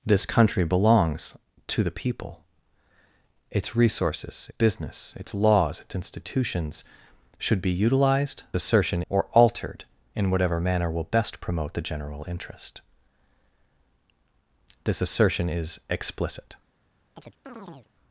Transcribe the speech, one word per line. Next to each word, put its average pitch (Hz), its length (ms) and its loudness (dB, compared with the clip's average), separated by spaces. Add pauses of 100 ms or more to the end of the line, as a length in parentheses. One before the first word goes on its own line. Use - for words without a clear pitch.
This 104 200 4
country 107 380 4
belongs 90 720 2 (300)
to - 160 0
the 90 80 0
people. - 500 -8 (1080)
Its - 240 -4
resources, - 760 2
business, - 680 -2
its - 180 -6
laws, 98 460 2
its - 160 -10
institutions, - 880 -4 (540)
should 98 220 0
be 92 120 0
utilized, 135 720 0 (100)
assertion, 92 520 2
or 98 260 -2
altered - 520 4 (300)
in 98 140 0
whatever 92 300 2
manner 90 300 0
will 82 140 -2
best - 360 -2
promote 82 340 -4
the 82 80 -4
general 73 460 -8
interest." - 540 -10 (2000)
This 101 160 0
assertion 92 480 2
is 82 300 -4 (100)
explicit. - 680 -4 (1600)